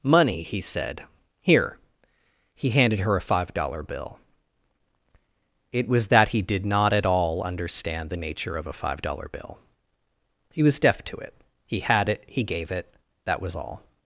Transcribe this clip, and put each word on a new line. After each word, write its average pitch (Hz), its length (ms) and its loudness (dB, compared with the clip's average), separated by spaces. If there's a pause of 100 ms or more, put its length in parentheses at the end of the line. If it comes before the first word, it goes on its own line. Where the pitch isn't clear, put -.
"Money?" 131 380 4
he 95 200 -4
said. - 420 -4 (380)
"Here." 143 360 2 (760)
He 131 160 -2
handed 113 300 2
her 101 140 2
a 90 60 -2
five 90 320 -2
dollar 78 300 -4
bill. 67 360 -10 (1500)
It 123 160 -2
was 120 200 2
that 110 220 6
he 110 120 0
did 95 240 -2
not 104 260 2
at 104 140 0
all 90 380 2
understand 82 680 -2
the 87 80 -6
nature 80 400 -6
of 78 100 -8
a 76 60 -10
five 73 280 -6
dollar - 300 -6
bill. - 280 -14 (920)
He 156 140 0
was 147 160 6
deaf - 260 2
to - 120 -10
it. - 160 -14 (320)
He 101 160 -4
had 104 280 2
it; - 180 -4
he - 160 -2
gave 82 280 -4
it; 90 240 -6 (300)
that 90 160 -2
was 87 140 -6
all. - 280 -10 (220)